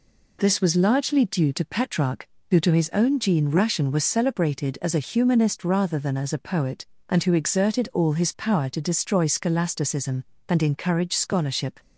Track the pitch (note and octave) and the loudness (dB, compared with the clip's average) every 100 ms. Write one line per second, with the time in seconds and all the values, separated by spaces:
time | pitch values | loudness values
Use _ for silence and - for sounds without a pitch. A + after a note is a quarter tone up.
0 | _ _ _ - G3+ - F3+ E3+ F#3+ C4 | _ _ _ 0 0 2 2 2 4 2
1 | - C#4+ A#3 - D3 - D#3+ - C4 - | 2 2 2 2 0 0 -4 -2 -2 0
2 | C3+ B2+ - - _ F3 F3 E3 D#3+ F#3+ | -2 -4 -14 -20 _ 2 4 2 2 0
3 | B3 C#4 G3+ E3 D3 D#3+ A3 - C#3 D3 | 2 2 2 2 2 2 0 0 0 0
4 | - A3+ B3+ - D#3+ C#3+ C#3 C3 E3 E3 | -2 0 -2 0 -2 -2 -6 -4 -4 -4
5 | - A#3 B3 B3 A3 - F3 F#3+ F#3+ D#3 | -2 0 2 4 2 0 -2 0 0 -2
6 | C#3 C3+ C#3 D3+ - F3 C3 C3+ - - | -2 -2 -4 -6 -2 -2 -2 -6 -14 -20
7 | - F#3 F#3 E3+ D3+ F#3+ G3+ A#3 A3+ - | -2 0 2 0 0 0 0 0 -2 0
8 | D#3+ D3+ F3 - A3 F#3+ C3+ - D#3 E3+ | 0 0 -2 -4 -2 0 0 -4 -4 -4
9 | - G3 D#3+ - F3+ E3 E3+ - D3 C#3+ | 0 0 0 0 -2 0 -2 -4 -4 -4
10 | C3+ B2+ - - - C3+ D3+ C#3+ F3+ E3+ | -4 -6 -8 -20 -2 0 2 0 0 0
11 | F3 - - F#3+ D3 - C3 - _ | 0 -4 -2 -2 -2 -4 -6 -8 _